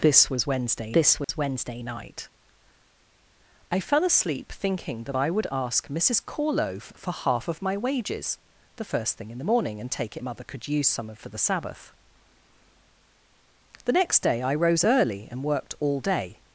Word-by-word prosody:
This 150 -3 +9
was 130 +1 -1
Wednesday 120 -4 -1
this 160 -2 +6
was 145 - -5
Wednesday 130 -4 -3
night. 120 0 -10 1.4
I 185 - +1
fell 290 - +1
asleep 175 - +3
thinking 185 - -5
that 140 -1 -7
I 140 +5 0
would 215 +4 -2
ask 130 -2 0
Missus 175 - +4
Corlove 300 +5 -4
for - - -7
half - - -2
of 165 +1 -5
my 190 0 -2
wages 250 +1 0 0.4
the 225 - -7
first 115 - -1
thing 115 0 -12
in 120 - -11
the - - -9
morning 215 - -1
and 125 - -9
take 115 -4 -5
it - - -10
mother 125 0 -9
could 130 -4 -12
use 145 -2 +3
some 110 -1 +4
of 110 - -17
for - - -14
the - - -13
Sabbath. - - -1 1.9
The 245 - +2
next 365 +3 +5
day 120 - 0
I 130 +2 -1
rose 170 +2 +3
early 120 - +2
and 125 +2 -8
worked 150 0 -3
all 140 -2 -1
day. 155 - -3
140 Hz, 180 wpm, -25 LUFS, 120-190 Hz, 1.9 s, This